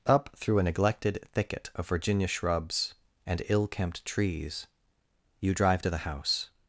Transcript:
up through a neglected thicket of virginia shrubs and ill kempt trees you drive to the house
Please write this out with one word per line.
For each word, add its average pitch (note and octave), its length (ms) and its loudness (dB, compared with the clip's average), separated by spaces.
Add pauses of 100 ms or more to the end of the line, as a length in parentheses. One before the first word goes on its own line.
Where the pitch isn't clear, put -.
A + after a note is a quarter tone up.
up C#3+ 280 4
through G#2+ 220 2
a F#2+ 60 4
neglected G2 680 0
thicket - 440 -4
of F2 120 -6
virginia F#2+ 400 0
shrubs E2+ 680 -2 (300)
and F2 240 -2
ill G#2 180 2
kempt F2 360 -6
trees D#2+ 640 -4 (720)
you F#2+ 140 0
drive F#2 300 2
to F2+ 80 -2
the E2 160 -4
house - 440 -4 (200)